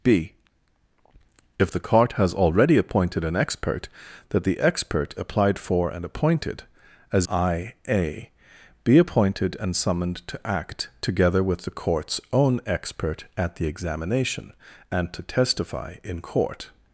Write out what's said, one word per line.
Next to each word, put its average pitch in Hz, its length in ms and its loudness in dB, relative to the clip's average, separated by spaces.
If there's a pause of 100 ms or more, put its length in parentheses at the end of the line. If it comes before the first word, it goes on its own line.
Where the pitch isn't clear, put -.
B. 95 300 2 (1300)
If 92 120 0
the 90 80 -6
Court 117 340 4
has 95 200 2
already 95 440 4
appointed 90 460 0
an 80 120 -2
expert, - 520 -2 (420)
that 95 140 2
the 92 160 0
expert - 580 0
applied 101 420 0
for 87 320 0
and 85 120 -8
appointed - 600 -2 (480)
as 95 160 4
I 90 460 0 (160)
A. 101 420 -2 (520)
be 127 160 8
appointed 98 600 2
and 92 160 -4
summoned 87 420 -2 (100)
to - 180 -10
act - 440 -6 (120)
together 92 420 2
with 92 200 -2
the - 80 -8
Court's - 500 -4 (100)
own 127 360 2
expert - 580 -6 (120)
at 87 180 -4
the 82 120 -4
examination, 85 880 -4 (380)
and 90 220 -2
to 87 100 -12
testify - 800 -4
in 87 180 -8
Court. - 480 -4 (240)